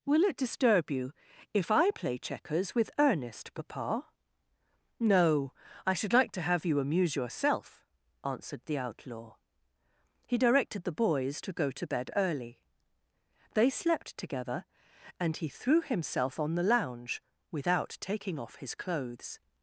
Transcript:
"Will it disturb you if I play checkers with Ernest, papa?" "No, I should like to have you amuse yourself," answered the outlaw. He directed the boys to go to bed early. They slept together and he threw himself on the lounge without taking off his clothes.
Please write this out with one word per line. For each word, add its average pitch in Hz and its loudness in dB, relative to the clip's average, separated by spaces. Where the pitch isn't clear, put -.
"Will 302 4
it 381 2
disturb 233 2
you 131 -2
if - 0
I 302 4
play 131 -2
checkers - -4
with 226 2
Ernest, 165 0
papa?" 139 -4
"No, 170 4
I 185 2
should 185 -2
like 240 4
to 180 -6
have 175 0
you 147 2
amuse 156 0
yourself," 127 -2
answered 135 -6
the 151 -2
outlaw. 117 -8
He 247 -2
directed 240 2
the 175 -4
boys 143 0
to - -8
go 147 2
to 156 -8
bed 127 -4
early. 143 -2
They 233 6
slept - -2
together 131 -4
and 165 0
he 151 -4
threw 311 2
himself 160 -2
on 160 0
the 175 0
lounge 127 -2
without 165 0
taking 185 -4
off - -10
his 127 -10
clothes. 131 -6